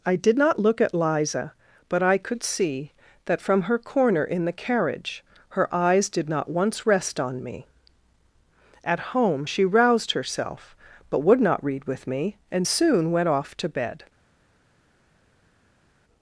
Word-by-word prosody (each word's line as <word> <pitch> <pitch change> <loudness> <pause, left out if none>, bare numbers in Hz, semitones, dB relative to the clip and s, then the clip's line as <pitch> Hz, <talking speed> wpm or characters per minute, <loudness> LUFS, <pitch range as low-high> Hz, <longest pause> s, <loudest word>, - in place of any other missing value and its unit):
I 180 +1 +2
did 220 - +3
not 295 0 +4
look 220 +3 +2
at 220 - +2
Liza, 155 -5 -1 0.3
but 180 0 0
I 185 +1 +5
could 235 +5 -7
see 140 0 -2 0.3
that 175 -3 -1
from 195 -1 +2
her 235 +5 +1
corner 235 - +1
in 170 0 -3
the 170 - -1
carriage 210 +7 -3 0.3
her 185 -3 -1
eyes 180 +3 +3
did 170 -5 -4
not 145 -3 -3
once 190 +7 -1
rest 195 -8 +1
on 125 -3 -4
me. - - -12 1.2
At 170 0 0
home 185 - 0
she 190 +7 0
roused 230 +3 +4
herself, - - -6 0.3
but - - -1
would 255 - +6
not 185 -10 +2
read 140 -1 -5
with 130 -1 -7
me, 150 +11 -4
and 180 -1 0
soon 175 - +3
went 170 0 +1
off 140 -1 -2
to 175 - -3
bed. - - -6
180 Hz, 155 wpm, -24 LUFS, 155-215 Hz, 1.2 s, would